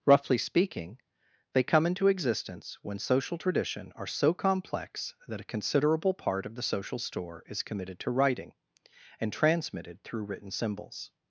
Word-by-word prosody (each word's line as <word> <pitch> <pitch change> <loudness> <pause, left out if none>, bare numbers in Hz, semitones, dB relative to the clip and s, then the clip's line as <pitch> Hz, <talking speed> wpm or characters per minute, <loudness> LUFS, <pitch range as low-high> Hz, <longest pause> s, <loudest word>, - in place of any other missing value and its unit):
Roughly 140 -2 +7
speaking, 125 - 0 0.5
they 130 - +5
come 155 +5 +5
into 185 +3 +3
existence 165 - 0
when 100 -1 -6
social 130 - +1
tradition 185 +2 -1
are - - -8
so 150 +3 +3
complex 190 - -2
that - - -6
a - - -15
considerable 155 +6 +2
part 95 - -2
of 105 +2 -8
the 125 - -7
social 100 -4 -2
store 85 -2 -6
is - - -3
committed 95 -3 -7
to - - -2
writing 130 0 +2 0.7
and 110 -1 -1
transmitted 105 - +1
through 115 -2 -5
written 100 -1 -8
symbols. 105 +1 -5
130 Hz, 155 wpm, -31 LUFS, 100-165 Hz, 0.7 s, Roughly